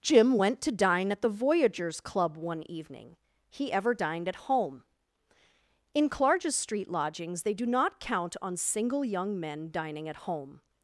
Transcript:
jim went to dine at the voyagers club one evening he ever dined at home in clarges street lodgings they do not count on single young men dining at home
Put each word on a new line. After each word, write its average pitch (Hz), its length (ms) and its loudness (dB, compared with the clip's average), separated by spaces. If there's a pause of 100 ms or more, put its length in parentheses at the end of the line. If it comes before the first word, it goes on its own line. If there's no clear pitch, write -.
jim 247 380 8
went 202 240 2
to 311 100 -2
dine 190 400 2
at 202 100 -4
the 233 80 2
voyagers 220 720 0
club 165 380 -2
one 165 320 -6
evening 165 480 -14 (320)
he - 220 -6
ever 202 220 2
dined 170 360 -2
at 180 60 -6 (120)
home 190 360 0 (1080)
in 294 140 4
clarges 302 480 2
street - 340 -4
lodgings 165 540 -4
they 208 100 0
do 226 120 -4
not 254 340 0
count 175 420 -4
on 180 140 -4
single 247 480 -2
young 196 360 -2
men 156 320 -6
dining 156 360 -6
at 151 100 -8
home 143 440 -8 (220)